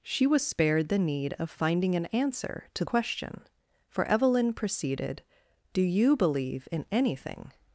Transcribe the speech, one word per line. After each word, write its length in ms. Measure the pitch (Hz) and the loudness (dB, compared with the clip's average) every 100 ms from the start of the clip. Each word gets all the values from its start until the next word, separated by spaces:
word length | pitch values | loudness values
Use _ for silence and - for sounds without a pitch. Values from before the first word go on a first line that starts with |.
She 220 | - - | -8 0
was 200 | 269 294 | 4 4
spared 440 | - - 156 156 160 | 0 0 2 2 2
the 100 | 202 | 0
need 340 | 170 143 139 | 0 0 -4
of 160 | - 160 | -4 -6
finding 440 | - 160 170 185 | -2 0 2 2
an 120 | 175 170 | 0 0
answer 580 | 226 277 - - - - | 0 0 -2 -8 -8 -10
to 100 | - | -6
question, 580 | 180 233 226 - - - - _ _ _ _ | -2 0 -2 -8 -8 -12 -16 _ _ _ _
for 160 | - | -4
Evelyn 480 | - 220 262 247 240 | 2 4 4 4 0
proceeded, 720 | 226 202 - 139 131 135 143 _ _ _ _ _ | -2 -6 -4 -4 -4 -6 -8 _ _ _ _ _
"Do 100 | 185 | 0
you 340 | 185 185 247 294 | 2 4 4 4
believe 520 | 175 139 131 135 - | 2 2 -4 -6 -6
in 160 | 160 - | -8 -2
anything?" 580 | 214 262 170 - 50 - _ _ | 0 0 -2 -8 -12 -16 _ _